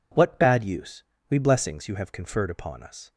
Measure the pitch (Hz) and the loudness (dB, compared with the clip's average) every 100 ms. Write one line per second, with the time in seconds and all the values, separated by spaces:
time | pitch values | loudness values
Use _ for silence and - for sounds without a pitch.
0 | _ - 175 _ 131 123 104 90 - - | _ 2 2 _ 4 4 0 -8 -10 -20
1 | _ _ _ 143 135 131 - 76 - 98 | _ _ _ 0 4 2 0 -8 -10 -8
2 | 95 - 90 110 95 85 80 64 58 - | -8 -8 -6 -4 -4 -6 -10 -12 -18 -20
3 | - | -20